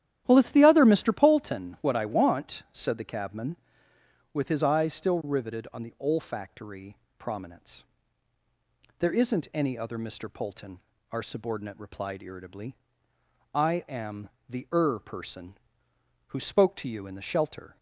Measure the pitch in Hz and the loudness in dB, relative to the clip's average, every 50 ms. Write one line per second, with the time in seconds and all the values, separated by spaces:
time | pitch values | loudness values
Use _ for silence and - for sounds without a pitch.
0 | _ _ _ _ _ - 247 269 247 - - 285 294 302 311 320 277 226 208 - | _ _ _ _ _ 6 6 6 6 6 6 8 8 10 10 10 10 8 8 6
1 | - - - - - 302 302 294 - - 127 101 92 90 90 - - 143 123 117 | 4 -2 2 6 6 6 6 4 2 -2 -6 -6 -6 -10 -12 -2 -2 0 0 0
2 | 110 104 117 175 262 277 131 131 151 - - - - _ _ - - 131 117 113 | -2 0 2 2 4 4 2 0 -4 -8 -14 -16 -16 _ _ -6 -4 -4 -4 -4
3 | 107 - - 107 101 95 98 110 117 143 170 _ _ _ _ _ _ _ _ _ | -6 -8 -6 -6 -6 -6 -8 -6 -6 -6 -8 _ _ _ _ _ _ _ _ _
4 | _ _ _ _ _ _ _ 151 135 - 165 139 151 139 151 160 160 160 - - | _ _ _ _ _ _ _ -6 -2 -2 0 0 2 2 2 2 0 0 -4 -2
5 | - 190 175 175 156 143 143 135 117 113 110 113 113 - - 120 113 117 - _ | -2 0 0 0 -2 -2 -2 -2 -2 -4 -8 -8 -10 -10 -10 -10 -10 -10 -12 _
6 | 135 143 160 160 - - 127 107 98 - _ - 113 104 98 95 95 101 104 _ | -2 0 0 0 -2 -6 -8 -8 -10 -12 _ -16 -14 -14 -14 -14 -14 -16 -18 _
7 | _ _ _ _ - 123 110 101 92 85 87 - _ - - - _ _ _ _ | _ _ _ _ -8 -6 -6 -6 -8 -12 -16 -20 _ -20 -20 -20 _ _ _ _
8 | _ _ _ _ _ _ _ _ _ _ _ _ _ _ _ _ _ _ _ _ | _ _ _ _ _ _ _ _ _ _ _ _ _ _ _ _ _ _ _ _
9 | 175 170 160 226 247 - 240 170 - - - 156 143 131 127 113 113 113 120 113 | -2 0 2 2 2 2 0 -2 -2 -4 -4 -2 -2 -2 -2 -6 -8 -6 -6 -6
10 | 113 110 - - - 104 _ - 117 101 98 - - 98 92 92 _ _ _ _ | -6 -8 -8 -10 -12 -12 _ -8 -8 -8 -8 -12 -16 -16 -18 -18 _ _ _ _
11 | _ _ - 117 110 - - 113 107 120 110 104 104 104 98 95 104 - - - | _ _ -8 -8 -8 -8 -12 -8 -6 -6 -6 -6 -6 -10 -12 -14 -16 -16 -10 -8
12 | 101 98 98 95 98 92 95 92 92 90 95 98 104 135 131 _ _ _ _ _ | -6 -6 -6 -8 -10 -14 -14 -14 -14 -14 -14 -12 -12 -12 -12 _ _ _ _ _
13 | _ _ _ _ _ _ _ _ _ _ - 147 151 160 170 175 - - 139 120 | _ _ _ _ _ _ _ _ _ _ -2 0 0 0 0 -2 -6 -8 -10 -8
14 | 110 107 104 104 104 - _ _ _ - 120 127 - _ 170 170 165 147 120 101 | -8 -8 -8 -10 -12 -14 _ _ _ -10 -10 -10 -8 _ 0 2 2 2 0 -2
15 | _ - - 92 85 - - 92 87 90 95 _ _ _ _ _ _ _ _ _ | _ -10 -12 -10 -10 -10 -12 -12 -14 -16 -18 _ _ _ _ _ _ _ _ _
16 | _ _ _ _ _ _ - 135 - - - - 196 180 - - - 131 110 107 | _ _ _ _ _ _ -10 -6 -6 0 4 4 4 4 2 -6 -10 -8 -8 -8
17 | 98 95 95 98 95 - - 170 156 - - - - - - _ | -10 -10 -12 -12 -10 -2 0 -2 -2 -2 -6 -18 -18 -18 -20 _